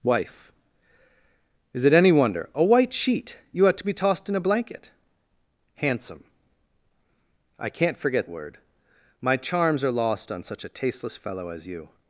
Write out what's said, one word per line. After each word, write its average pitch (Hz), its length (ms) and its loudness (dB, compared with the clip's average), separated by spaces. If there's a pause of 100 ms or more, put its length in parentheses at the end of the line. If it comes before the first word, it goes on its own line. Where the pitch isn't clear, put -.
Wife. - 480 -2 (1200)
Is 127 120 -2
it 143 80 8
any 180 180 8
wonder? 120 420 2
A 156 100 2
white 247 300 4
sheet! - 460 -4 (120)
You 185 160 4
ought 185 100 2
to - 60 -14
be 196 100 -4
tossed 196 360 -2
in 202 60 -4
a 196 40 -2
blanket. 202 520 -4 (840)
Handsome! 120 480 -4 (1400)
I 135 100 -6
can't 165 280 -2
forget 127 320 -2
word: 78 280 -12 (640)
my 127 160 0
charms 156 480 0
are 131 60 0
lost 113 400 -2
on 90 120 -8
such - 220 -12
a 90 40 -12
tasteless - 480 -6
fellow 92 320 -10
as 85 180 -12
you. 85 220 -12 (220)